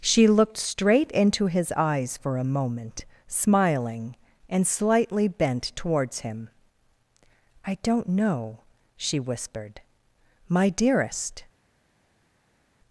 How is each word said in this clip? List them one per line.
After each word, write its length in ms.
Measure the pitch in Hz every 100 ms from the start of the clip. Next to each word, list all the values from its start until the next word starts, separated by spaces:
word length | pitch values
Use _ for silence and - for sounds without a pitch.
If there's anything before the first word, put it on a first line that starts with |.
She 260 | - - 220
looked 300 | 214 214 -
straight 540 | - - 196 240 311
into 340 | - 202 202
his 260 | 196 180 165 -
eyes 400 | 156 143 123 -
for 200 | 143 127
a 60 |
moment, 600 | 131 139 131 120 113 - - - -
smiling, 880 | - - 202 185 139 120 113 113 120 _ _ -
and 160 | 185 180
slightly 600 | - 208 226 233 208 208
bent 440 | - 147 123 -
towards 440 | - 175 156 131 -
him. 300 | 117 110 110 _ _ _ _ _ _ _ _ _ _ _
"I 120 | - 190
don't 260 | - 233 -
know," 520 | 185 214 139 110 110 _ _ _ _
she 220 | - 147
whispered. 640 | 127 120 - 110 107 - _ _ _ _ _ _ _
"My 200 | 175 196
dearest!" 760 | - 240 247 113 - - - - _ _ _ _ _ _ _ _ _ _ _ _ _ _